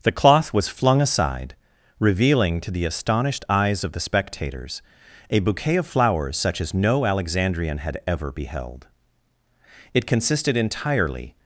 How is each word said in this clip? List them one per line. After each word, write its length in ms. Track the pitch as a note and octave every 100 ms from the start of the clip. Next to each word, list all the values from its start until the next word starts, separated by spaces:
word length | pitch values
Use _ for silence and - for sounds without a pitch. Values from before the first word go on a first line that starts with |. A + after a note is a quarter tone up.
The 80 | A#2
cloth 420 | - C#3 D3 D#3+
was 140 | G#2 -
flung 340 | - C3 C3+
aside, 520 | C#3+ - D2 B1+ C2 - _ _ _ _
revealing 600 | G#2+ F#2 B2+ C#3+ F#2 E2+
to 100 | -
the 140 | F2+
astonished 600 | E2+ - - A2 C#3 - -
eyes 360 | G2 G2+ G2
of 80 | F2+
the 80 | E2+
spectators 800 | - G2+ F#2+ - D2 C2 B1 - _ _ - - -
a 100 | G#2+
bouquet 360 | F#2 G2 D3+
of 120 | F3+ D#3+
flowers 500 | C3+ A#2+ E2+ C#2 -
such 220 | F#2 -
as 140 | E2
no 320 | F#2+ G#2 C3+
Alexandrian 760 | A#2 G2 E2+ F2+ F#2 E2+ D#2+ D2
had 200 | D#2 - -
ever 240 | E2+ D2
beheld. 560 | D2+ C2+ C#2+ B1 B1 - _ _ _ _ _ _ _ _ - -
It 140 | B2+ -
consisted 500 | A#2+ - D3+ - A#2+
entirely 760 | A2 - D3 C#3 D#2 B1+ A#1+ _